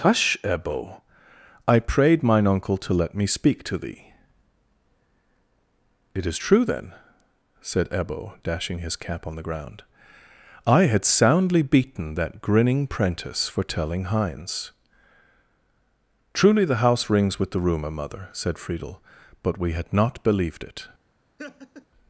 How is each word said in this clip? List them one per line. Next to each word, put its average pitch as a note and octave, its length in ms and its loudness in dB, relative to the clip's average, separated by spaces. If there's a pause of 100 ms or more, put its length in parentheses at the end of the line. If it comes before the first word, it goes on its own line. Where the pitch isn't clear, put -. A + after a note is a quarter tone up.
"Hush, - 420 2
Ebbo! D#2+ 580 -6 (640)
I A#2+ 100 4
prayed D3 460 2
mine A2 240 4
uncle G2 280 2
to - 180 -4
let E2+ 200 0
me G2+ 140 -2
speak - 380 0
to - 120 -6
thee." - 340 -12 (2000)
"It F2+ 100 -2
is E2+ 140 -4
true, A3+ 260 4
then," - 300 -6 (680)
said - 300 -2
Ebbo, F2 500 -6
dashing F2 380 -6
his E2+ 160 -8
cap - 320 -10
on D#2+ 80 -10
the D#2+ 80 -10
ground; D#2+ 440 -10 (840)
"I C3+ 160 6
had A2 200 2
soundly E3+ 600 4
beaten B2+ 500 0
that E2 300 -6
grinning B2 420 4
'prentice - 640 -4
for - 160 -4
telling E2+ 440 -4
Heinz." F2+ 680 -4 (1600)
"Truly G#3 320 4
the A#2+ 180 0
house A#2+ 260 2
rings G2+ 300 2
with F#2+ 140 -2
the F#2 80 0
rumour, D#2+ 320 -2
mother," D#2 400 -10
said - 260 -6
Friedel, D#2+ 420 -8 (420)
"but E2+ 160 -2
we F2 160 -2
had E2+ 180 -6
not G#2+ 320 0
believed F#2+ 400 0
it." - 240 -16 (1200)